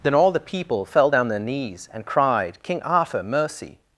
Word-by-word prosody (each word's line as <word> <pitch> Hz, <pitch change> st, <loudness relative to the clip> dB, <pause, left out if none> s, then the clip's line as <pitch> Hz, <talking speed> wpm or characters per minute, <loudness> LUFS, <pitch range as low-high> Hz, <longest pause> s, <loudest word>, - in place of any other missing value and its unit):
Then 145 Hz, -, +2 dB
all 185 Hz, +6 st, +6 dB
the -, -, 0 dB
people 180 Hz, -, -5 dB
fell 140 Hz, +8 st, +4 dB
down 125 Hz, -4 st, +3 dB
their 105 Hz, -1 st, -2 dB
knees 110 Hz, -6 st, -7 dB
and 110 Hz, 0 st, -12 dB
cried 130 Hz, -10 st, +1 dB
King 175 Hz, -3 st, -4 dB
Arthur 170 Hz, 0 st, 0 dB
mercy. 155 Hz, 0 st, -4 dB
140 Hz, 195 wpm, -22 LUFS, 110-165 Hz, -, all